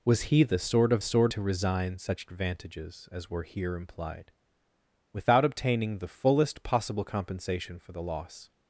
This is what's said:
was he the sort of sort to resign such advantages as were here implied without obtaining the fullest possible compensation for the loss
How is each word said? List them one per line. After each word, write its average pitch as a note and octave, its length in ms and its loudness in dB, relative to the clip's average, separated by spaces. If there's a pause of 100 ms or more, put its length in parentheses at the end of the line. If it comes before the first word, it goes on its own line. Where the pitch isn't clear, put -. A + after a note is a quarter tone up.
was A#2+ 200 4
he D3+ 200 4
the A2 140 2
sort A#2 360 2
of G#2+ 100 0
sort A#2 340 2
to A2 120 -4
resign F#2 560 -2
such - 260 -6
advantages F2 880 -8
as F2+ 180 -10
were E2+ 140 -6
here F2+ 320 -4
implied E2+ 560 -10 (800)
without A#2+ 320 4
obtaining A#2 540 0
the F2+ 100 -6
fullest C#3 560 2
possible G#2 400 -2
compensation F#2 760 -6
for - 120 -20
the F2 100 -10
loss E2 500 -8 (180)